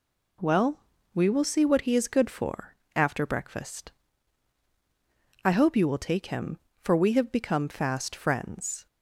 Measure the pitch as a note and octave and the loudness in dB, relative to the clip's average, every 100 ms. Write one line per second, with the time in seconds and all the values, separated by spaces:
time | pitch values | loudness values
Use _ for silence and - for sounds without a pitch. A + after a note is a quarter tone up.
0 | _ _ _ _ E3 E3 B3+ D4 _ _ | _ _ _ _ 0 2 2 -2 _ _
1 | _ F3 F#3 C4 D4 - D4 C#4 - A#3+ | _ 0 2 2 0 2 4 2 2 0
2 | A#3 C4+ A#3+ - - - - _ _ D3+ | 2 0 0 -2 -6 -6 -14 _ _ -2
3 | D3 - D3 A#2+ - - - - - _ | -2 -2 -4 -4 -6 -12 -12 -16 -18 _
4 | _ _ _ _ _ _ _ _ _ _ | _ _ _ _ _ _ _ _ _ _
5 | _ _ _ _ F#3+ F#3 D#4 A#3 D#3 C#3 | _ _ _ _ 0 4 4 4 2 0
6 | - E3 - B2+ - E3 _ _ - E3 | -2 -4 -4 -8 -8 -10 _ _ 0 4
7 | G3 A#3+ A#3+ A#3+ - D3+ D3 - C#3+ C3 | 4 2 0 -4 -2 -2 -2 -4 -4 -2
8 | - - - C3 - - - - _ _ | -6 -4 -2 -2 -4 -10 -10 -10 _ _